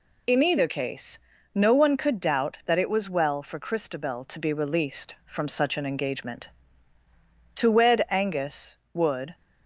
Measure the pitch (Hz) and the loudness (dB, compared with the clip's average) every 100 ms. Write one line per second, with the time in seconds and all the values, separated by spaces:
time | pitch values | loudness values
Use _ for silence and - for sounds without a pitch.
0 | _ _ - 247 330 302 165 151 123 - | _ _ 0 2 4 2 0 -2 -6 -4
1 | - - _ _ _ 202 208 262 294 277 | -6 -6 _ _ _ 0 4 6 4 2
2 | 294 220 165 139 139 - - 170 185 214 | 0 0 0 0 -2 -6 0 0 2 -2
3 | 190 180 151 143 143 156 - 220 - 151 | 0 0 2 0 -6 -12 -6 -4 -4 -6
4 | 143 123 135 165 156 147 143 170 147 - | -6 -6 -10 -4 -2 -2 0 0 -2 -4
5 | - - _ - 147 - 143 - 143 135 | -8 -12 _ -6 -2 0 0 -2 -4 -4
6 | 139 131 123 120 - _ _ _ _ _ | -4 -4 -8 -12 -14 _ _ _ _ _
7 | _ _ _ _ _ - 233 220 233 233 | _ _ _ _ _ 0 4 6 6 4
8 | - 190 196 151 143 - - - _ 170 | 2 0 0 -2 -4 -4 -6 -10 _ 0
9 | 160 131 143 - _ _ | 0 0 -6 -12 _ _